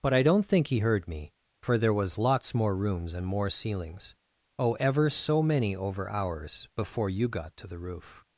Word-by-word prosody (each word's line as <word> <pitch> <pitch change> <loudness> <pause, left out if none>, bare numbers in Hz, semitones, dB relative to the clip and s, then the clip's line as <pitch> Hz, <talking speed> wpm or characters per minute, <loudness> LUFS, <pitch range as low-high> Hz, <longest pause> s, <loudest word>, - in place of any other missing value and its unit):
But 135 -1 +1
I 130 0 +5
don't 190 +8 +5
think 185 -8 +2
He 130 -6 0
heard 105 -4 0
me, 75 -3 -11 0.3
for 120 -1 +1
there 110 -1 +2
was 100 -4 -2
lots 130 +4 +2
more 110 -4 +1
rooms 95 -4 -4
and 90 +1 -7
more 100 +2 -2
ceilings; 95 -3 -2 0.4
oh, 115 -2 +1
ever 145 +3 +2
so 155 +2 +4
many 135 -11 +1
over 95 0 -6
ours 90 -7 -5
before 110 -4 -3
you 105 +6 -1
got 90 -8 -9
to - - -14
the 85 - -12
roof. 90 0 -13
105 Hz, 200 wpm, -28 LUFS, 90-130 Hz, 0.4 s, I